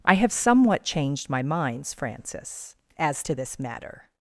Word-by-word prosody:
"I 180 - +7
have 240 +5 +3
somewhat 240 -4 +5
changed 140 -3 -2
my 130 -2 -1
minds, 140 -3 -3
Francis, - - -10 0.2
as 150 -4 -1
to 160 - -3
this 130 -4 -7
matter. 120 -3 -11
145 Hz, 155 wpm, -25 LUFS, 130-180 Hz, 0.2 s, I